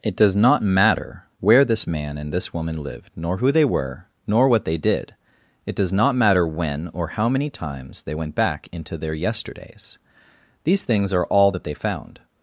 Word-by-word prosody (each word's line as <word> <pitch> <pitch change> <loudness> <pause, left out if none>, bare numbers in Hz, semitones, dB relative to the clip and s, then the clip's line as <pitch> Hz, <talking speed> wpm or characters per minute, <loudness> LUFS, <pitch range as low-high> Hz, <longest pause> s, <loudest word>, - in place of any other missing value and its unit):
It 105 -5 -3
does 100 -1 +4
not 120 +7 +4
matter 95 +2 +2
where 115 +8 +6
this 115 -5 +5
man 75 -3 -5
and 75 0 -7
this 90 - 0
woman 80 -2 -4
lived, 70 - -10
nor 85 +3 -3
who 130 +5 +2
they 155 +1 +4
were, 65 - -3 0.2
nor 115 +6 +3
what 115 -4 +2
they 80 +1 -1
did. 75 - -1 0.5
It - - -6
does 95 -2 0
not 115 +7 +3
matter 100 -8 +4
when 80 0 -4
or 85 -1 -4
how 110 +2 -1
many 135 +3 0
times 70 - -8
they 75 - -6
went 75 -1 -5
back - - -1
into 80 -1 -8
Their 80 0 -5
Yesterdays. 90 +8 -3 0.6
These 190 +5 +3
things 100 -5 0
are 90 -1 +2
all 100 0 +4
that 90 -2 -5
they 75 - -4
found. - - -6
90 Hz, 200 wpm, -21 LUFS, 80-110 Hz, 0.6 s, where